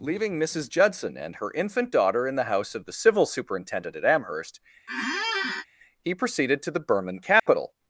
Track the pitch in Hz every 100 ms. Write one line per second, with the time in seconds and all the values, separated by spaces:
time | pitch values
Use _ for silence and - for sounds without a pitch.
0 | 135 196 214 165 156 165 135 165 202 -
1 | 101 65 80 - 104 - 202 254 247 135
2 | 98 113 131 135 117 101 104 110 92 -
3 | 220 208 156 - 120 95 90 95 87 80
4 | 104 156 92 78 85 - _ _ - 247
5 | 233 359 453 403 320 - - _ _ _
6 | 170 180 240 - 131 139 - 156 147 101
7 | 92 92 - 208 - 98 64 _